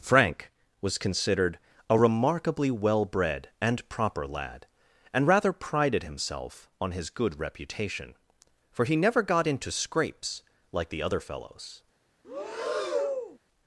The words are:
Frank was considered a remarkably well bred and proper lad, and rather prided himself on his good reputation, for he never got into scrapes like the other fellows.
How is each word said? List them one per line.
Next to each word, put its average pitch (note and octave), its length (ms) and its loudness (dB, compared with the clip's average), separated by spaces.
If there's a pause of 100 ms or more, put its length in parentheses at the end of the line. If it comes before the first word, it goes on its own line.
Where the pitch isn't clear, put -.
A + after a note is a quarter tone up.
Frank A#2+ 500 2 (300)
was G2 160 -2
considered F#2 640 0 (280)
a A2 120 6
remarkably C3+ 760 2
well G#2+ 340 2
bred E2+ 440 -2 (120)
and A#2 280 0
proper F2 400 -2
lad, C#2 400 -8 (440)
and C3+ 140 4
rather F#3+ 260 6
prided C#3+ 520 0
himself C#2 640 -10 (120)
on F#2 120 -2
his F2 180 -6
good F2+ 300 -2
reputation, D2 760 -8 (560)
for - 140 0
he C#3 100 2
never G#3 280 4
got E3+ 260 2
into C#3 240 -4
scrapes - 680 -4 (280)
like E2+ 200 -4
the D#2 120 -4
other F2+ 160 0
fellows. - 640 -12 (1800)